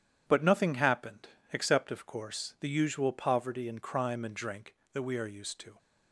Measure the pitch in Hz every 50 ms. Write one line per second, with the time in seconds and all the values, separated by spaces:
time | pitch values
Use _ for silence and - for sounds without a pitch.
0 | _ _ _ _ _ _ 147 139 151 175 196 196 202 170 143 120 147 135 123 -
1 | - 113 104 104 - - - _ _ _ - - - - 151 135 - - 123 -
2 | - - - 113 110 107 - - - - - _ - 143 143 156 156 151 - -
3 | 135 131 123 - - 143 127 120 120 127 117 127 123 117 117 113 - - - 139
4 | 127 123 120 120 117 110 107 101 117 113 98 104 110 - _ _ _ _ _ 139
5 | 127 131 127 120 113 107 101 101 101 - - - - 107 104 - _ _ _ _
6 | _ _